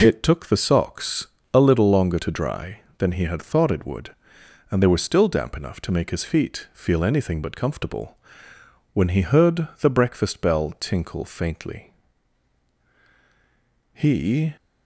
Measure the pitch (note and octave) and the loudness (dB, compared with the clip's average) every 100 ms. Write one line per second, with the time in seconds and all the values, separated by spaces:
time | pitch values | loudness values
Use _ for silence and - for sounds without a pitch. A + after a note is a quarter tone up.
0 | A3+ - - E3+ - G#2 - C3+ - - | 6 4 0 0 0 -2 2 2 0 -8
1 | - - - _ _ B2+ C3+ A#2+ G#2 G2 | -10 -10 -12 _ _ 4 6 6 6 4
2 | F#2 E2+ - E2 C#2+ G1+ F2+ G#2 _ _ | 2 0 -4 -4 -4 -6 -12 -16 _ _
3 | F#2 F2 E2+ E2 - D#3 D#3+ B2 - B1 | -4 -2 -4 -4 -2 0 0 -2 -6 -12
4 | - - _ - - _ _ G2 F#2+ F2 | -14 -20 _ -20 -20 _ _ 2 4 4
5 | - E3+ G#3 D2+ A#1 - C2+ - - F2 | 2 2 2 0 -6 -10 -12 -12 -4 -2
6 | E2 E2+ - D#3+ - - - _ - E2 | -2 -6 -2 -2 -2 -8 -18 _ -2 0
7 | F2+ D3 - D#2+ D2+ - C3 - - G#1+ | 0 -2 -2 -6 -6 -6 -6 -6 -8 -8
8 | - _ _ - - - - _ _ - | -12 _ _ -20 -20 -20 -20 _ _ 0
9 | F2+ F#2+ E2+ D3 E3+ E3+ D#3 - - B2+ | 2 2 2 4 4 2 -8 -2 0 2
10 | B2 - G#2 - F2 D#2+ D2+ - - F#2 | 0 -2 -6 -2 0 0 -2 -8 -6 -4
11 | D#2 E2+ - - E2+ D#2+ - - - _ | -4 -10 -12 -6 -6 -6 -12 -14 -18 _
12 | _ _ _ _ _ _ _ _ _ _ | _ _ _ _ _ _ _ _ _ _
13 | _ _ _ _ _ _ _ _ _ _ | _ _ _ _ _ _ _ _ _ _
14 | D3 G2+ E2 C#3 D#3 C#3+ _ _ | 0 0 0 -2 -2 -6 _ _